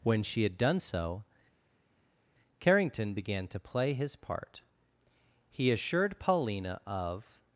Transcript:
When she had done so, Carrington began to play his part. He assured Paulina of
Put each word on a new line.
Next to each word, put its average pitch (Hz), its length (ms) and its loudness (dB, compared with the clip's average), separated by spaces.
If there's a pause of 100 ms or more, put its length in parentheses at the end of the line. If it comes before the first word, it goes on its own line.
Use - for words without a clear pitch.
When 110 200 4
she 110 200 0
had 95 140 0
done 147 220 2
so, 90 480 -4 (1300)
Carrington 165 540 2
began 98 360 -4
to 98 120 -8
play 131 340 -2
his 139 220 -4
part. - 460 -10 (880)
He 127 200 2
assured 175 480 0
Paulina 101 680 0
of 95 560 -6 (140)